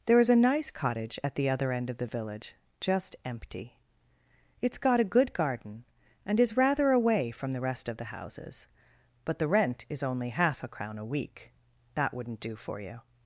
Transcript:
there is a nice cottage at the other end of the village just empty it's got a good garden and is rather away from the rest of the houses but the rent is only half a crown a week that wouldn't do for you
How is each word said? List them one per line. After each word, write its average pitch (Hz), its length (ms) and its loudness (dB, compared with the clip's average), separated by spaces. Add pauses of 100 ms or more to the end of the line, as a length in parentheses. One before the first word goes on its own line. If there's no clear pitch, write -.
there 233 120 8
is 233 120 6
a 240 40 8
nice 262 360 4
cottage 117 520 -4
at 139 120 -4
the 139 120 2
other 131 240 2
end 123 200 -2
of 120 60 -8
the 123 100 -2
village 107 480 -6 (240)
just - 440 0
empty 117 520 -8 (840)
it's 247 200 -2
got 247 200 4
a 233 40 4
good 240 280 4
garden 120 520 -4 (420)
and 214 140 2
is 233 180 4
rather 277 320 4
away 226 400 2
from 131 240 -6
the 127 80 -4
rest 127 260 -2
of 113 100 -6
the 110 120 -10
houses - 560 -8 (600)
but 156 120 -2
the 156 100 0
rent 160 420 2
is 143 120 -6
only 127 280 -2
half 147 340 0
a 123 40 -10
crown 107 300 -10
a 107 80 -10
week - 460 -8 (420)
that 143 220 -2
wouldn't 120 240 -8
do 113 160 -6
for 101 240 -8
you 104 220 -12 (240)